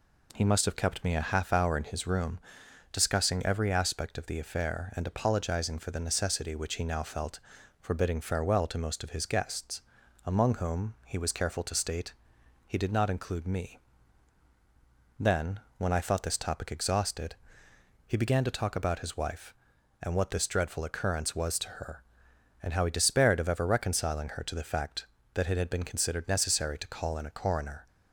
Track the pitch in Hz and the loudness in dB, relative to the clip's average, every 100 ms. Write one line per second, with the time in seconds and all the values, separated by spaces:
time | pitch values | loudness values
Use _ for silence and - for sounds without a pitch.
0 | _ _ _ - 101 101 - - 95 - | _ _ _ 2 4 6 2 2 0 2
1 | 92 82 80 95 90 90 87 76 73 90 | 0 0 2 0 4 2 4 0 -2 -6
2 | 92 92 82 90 - - - - - - | 0 0 0 -6 -12 -20 -20 -20 -10 0
3 | - 101 - 92 95 98 107 92 92 - | 2 4 2 2 2 2 2 4 2 -2
4 | 78 - - 80 78 85 80 82 92 - | -6 -6 -6 -6 -4 -2 0 -2 -6 -4
5 | 85 - 110 107 92 85 82 80 - 82 | -4 0 2 2 0 -2 -2 -4 -6 -4
6 | 85 - 95 - 80 78 76 - 82 80 | -2 0 0 -2 -4 -6 -4 -2 -2 -2
7 | 78 80 76 - - - - _ - 85 | -4 -4 -6 -8 -18 -20 -20 _ -4 0
8 | 90 80 - 80 80 107 82 85 82 - | 2 0 0 0 4 2 2 -2 -4 -4
9 | 73 87 - 107 - - - - _ - | -6 -6 0 0 0 -8 -8 -12 _ -20
10 | - - - 95 123 - 85 82 107 - | -20 -10 -2 4 4 2 -2 -2 -4 -8
11 | - 90 85 - 87 - - - - 82 | -8 -4 -2 0 -2 -2 -4 -2 -2 -4
12 | - - - - - _ _ 98 95 107 | -6 -12 -20 -20 -20 _ _ -2 2 2
13 | 104 92 - 90 87 95 87 - _ _ | 2 0 -2 -4 -2 -2 -4 -14 _ _
14 | _ _ _ _ _ _ _ _ _ _ | _ _ _ _ _ _ _ _ _ _
15 | _ - 107 85 80 98 - _ 92 90 | _ 2 4 4 2 -4 -10 _ 2 2
16 | - 95 85 - - 78 - - - 95 | 2 0 0 -2 -2 -4 -6 -4 2 2
17 | 101 - 80 - - - - - _ _ | 0 -4 -8 -10 -20 -20 -20 -20 _ _
18 | _ 107 113 131 123 - 104 90 90 85 | _ 0 4 4 2 0 -2 0 0 0
19 | 87 - 78 80 - - _ _ _ _ | -4 -4 -4 -4 -16 -20 _ _ _ _
20 | - 90 92 95 - 95 85 - 78 - | -2 0 2 0 0 2 0 -2 -6 -2
21 | 101 80 78 87 82 - - - - - | 0 0 -2 -2 -2 -2 -6 -8 -10 -12
22 | - _ - - _ _ - 85 87 85 | -18 _ -20 -20 _ _ -2 2 2 4
23 | - - 131 85 82 85 85 117 95 87 | 4 6 6 6 2 2 2 2 2 0
24 | 82 76 76 - - 80 - 80 71 - | 0 -2 -4 -6 -6 -6 -2 -4 -2 -8
25 | - _ _ - 85 90 87 87 85 - | -12 _ _ -2 0 0 0 -2 -2 -2
26 | - 85 82 95 95 - 78 73 - - | -2 -2 0 0 2 0 0 -6 -8 -4
27 | 82 78 76 - 98 82 73 71 - _ | -2 -2 -6 -2 0 0 -2 -10 -16 _
28 | _ | _